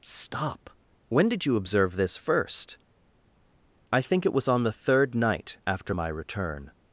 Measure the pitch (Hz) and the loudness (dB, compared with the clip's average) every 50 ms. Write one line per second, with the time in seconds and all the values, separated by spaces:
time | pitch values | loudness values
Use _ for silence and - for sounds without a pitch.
0 | - - - - - - - - 156 143 - - _ - - _ _ _ _ _ | -6 -4 -4 -4 -4 -4 -4 -4 -4 -4 -6 -8 _ -20 -20 _ _ _ _ _
1 | _ _ 113 135 190 233 240 190 - 143 123 107 95 87 104 101 95 90 87 92 | _ _ 2 2 4 4 2 0 0 2 2 2 0 2 2 2 2 2 2 0
2 | 95 90 - - - - 165 165 98 - - - - - - _ _ _ _ _ | 0 0 0 -6 -2 0 0 0 0 -2 -6 -8 -8 -10 -14 _ _ _ _ _
3 | _ _ _ _ _ _ _ _ _ _ _ _ _ _ _ _ _ _ - 127 | _ _ _ _ _ _ _ _ _ _ _ _ _ _ _ _ _ _ -2 -2
4 | 131 - 185 180 - 190 - 135 - 139 123 123 120 113 107 - - - 131 135 | 0 2 0 2 2 2 0 2 2 2 2 2 2 0 -2 -2 0 2 4 4
5 | 139 131 117 117 117 113 98 - - - - _ _ 98 95 92 - - 98 87 | 4 2 2 0 2 2 0 0 -4 -12 -16 _ _ -4 -4 -4 -4 -4 -4 -2
6 | 82 82 78 78 78 - - 101 95 82 73 71 71 71 _ _ _ _ | -2 -4 -4 -6 -8 -8 -6 -4 -4 -4 -6 -8 -12 -16 _ _ _ _